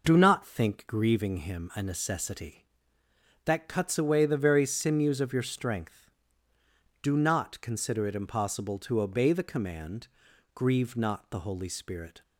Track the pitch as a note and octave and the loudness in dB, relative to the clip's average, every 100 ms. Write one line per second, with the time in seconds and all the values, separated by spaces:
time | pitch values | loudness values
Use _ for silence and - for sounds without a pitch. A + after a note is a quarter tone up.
0 | - E3 F#3 F#3 - - A2+ G2+ - A2 | 6 8 8 6 -2 -2 -2 -2 -6 0
1 | A2+ A2+ G2+ F#2 E2 F2 E2+ - G2 E2 | 2 2 0 -4 -6 -8 -8 -6 -6 -6
2 | - F#2 - F#2+ E2+ - _ _ _ _ | -6 -6 -6 -8 -12 -16 _ _ _ _
3 | _ _ _ _ - D#3+ - F#3 F3+ - | _ _ _ _ -2 -2 -2 -4 -2 0
4 | D3+ D3+ D3+ D3 D3 C#3+ C3+ - D#3+ D3+ | 2 4 4 4 6 6 4 0 0 2
5 | D3 C3+ C3 B2+ A#2+ - B2+ G2+ E2 - | 2 0 -2 -2 -4 -6 -4 -4 -6 -20
6 | _ _ _ _ _ _ _ _ _ _ | _ _ _ _ _ _ _ _ _ _
7 | C#3 D3 D3+ E3 - - A#2 A2 - A2 | 0 2 2 2 -2 -12 -8 -6 -4 -2
8 | G#2 G2+ G2 A2+ G2+ - G#2 G2 - A#2 | -2 -4 -4 -2 -2 -4 -6 -8 -2 -2
9 | G2+ A2 C3+ E3+ E3+ B2+ F#2+ E2 D#2+ A2 | 0 2 2 2 -2 -6 -6 -8 -10 -12
10 | - _ _ _ _ - C3 B2+ B2 A#2+ | -14 _ _ _ _ -2 0 0 -2 -2
11 | A2 G2+ _ G2 F#2+ F#2 F#2 - - F2 | -2 -4 _ -8 -6 -6 -8 -10 -10 -10
12 | E2 - _ | -12 -18 _